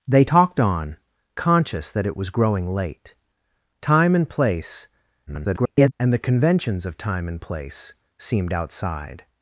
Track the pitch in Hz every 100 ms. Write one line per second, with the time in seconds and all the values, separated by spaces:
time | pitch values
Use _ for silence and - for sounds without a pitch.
0 | - 139 131 165 180 - 107 85 76 78
1 | _ _ _ - 170 170 - 82 - 107
2 | 98 90 92 117 110 101 90 95 90 -
3 | - _ _ _ _ _ _ _ - 156
4 | 175 180 160 - 123 85 - - - _
5 | _ _ - 71 78 90 123 - 139 -
6 | 123 120 - 123 151 180 - 95 87 80
7 | 110 92 87 82 - 82 69 - - -
8 | _ _ - 110 90 87 82 - 92 78
9 | 73 67 _ _